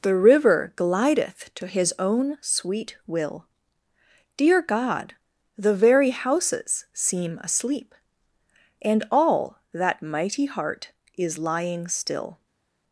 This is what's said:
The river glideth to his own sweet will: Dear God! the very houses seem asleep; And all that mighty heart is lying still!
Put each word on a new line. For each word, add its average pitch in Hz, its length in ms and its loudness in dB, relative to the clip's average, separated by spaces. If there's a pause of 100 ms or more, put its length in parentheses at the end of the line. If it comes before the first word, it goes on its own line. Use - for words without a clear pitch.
The 196 120 2
river 214 600 6
glideth 196 800 -2
to 180 120 -12
his 180 340 -2
own 247 420 -2
sweet - 540 -6 (100)
will: 165 420 -6 (880)
Dear 349 260 4
God! 226 540 -4 (420)
the 208 160 2
very 254 380 6
houses - 800 -4
seem 175 460 -4
asleep; - 560 -4 (840)
And 214 300 0
all 285 480 2 (140)
that 180 320 -2
mighty 160 420 -4
heart 170 460 -8 (240)
is 160 240 -4
lying 170 500 -4
still! - 520 -8 (520)